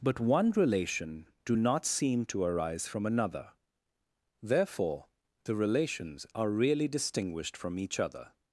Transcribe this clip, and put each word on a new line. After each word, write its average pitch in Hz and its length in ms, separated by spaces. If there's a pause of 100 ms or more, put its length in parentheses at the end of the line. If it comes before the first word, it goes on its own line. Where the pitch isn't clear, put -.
But 131 160
one 147 320
relation 90 760 (180)
do 117 100
not 120 320
seem 123 420
to 98 160
arise 85 440
from 104 180
another. 107 460 (920)
Therefore 104 640 (360)
the 113 120
relations 107 720 (100)
are 113 140
really 139 380
distinguished 98 680
from 90 220
each 95 200
other. 69 340 (200)